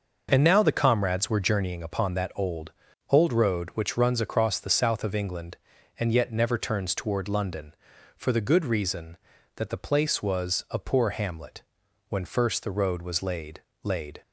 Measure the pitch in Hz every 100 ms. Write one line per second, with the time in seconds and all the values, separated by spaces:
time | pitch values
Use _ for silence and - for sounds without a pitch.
0 | _ _ - 135 156 190 180 - 135 110
1 | 95 92 - 110 92 104 92 87 85 -
2 | 98 92 90 - 95 82 78 _ _ _
3 | _ 143 165 117 104 90 87 - 104 -
4 | 123 120 107 - 110 - - - 117 113
5 | 104 104 101 90 85 - _ _ _ -
6 | 117 117 120 113 117 117 - 107 92 -
7 | 110 98 95 104 98 82 76 _ _ -
8 | - _ - 117 104 170 147 110 95 87
9 | 82 92 _ _ _ - 110 - - 147
10 | 151 - 101 92 90 - - 104 - 131
11 | 113 - 98 82 71 - _ _ _ _
12 | _ 101 90 - 120 - 107 98 98 90
13 | 87 87 95 87 78 80 _ _ 107 90
14 | 73 71 _